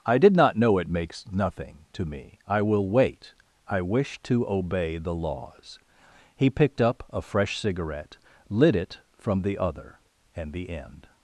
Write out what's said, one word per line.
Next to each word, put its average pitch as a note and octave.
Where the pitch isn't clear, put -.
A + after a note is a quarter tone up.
"I A#2
did F#3+
not D3
know A2
it E2+
makes E2+
nothing E2
to F2+
me C#2+
I G#2
will G#2
wait A2
I G2
wish A2
to A#2+
obey F2+
the E2+
laws." D2+
He C3+
picked -
up A#2
a G2
fresh -
cigarette, E2+
lit B2
it -
from G2
the G2
other, F2
and D#2
the F2+
end. C#2+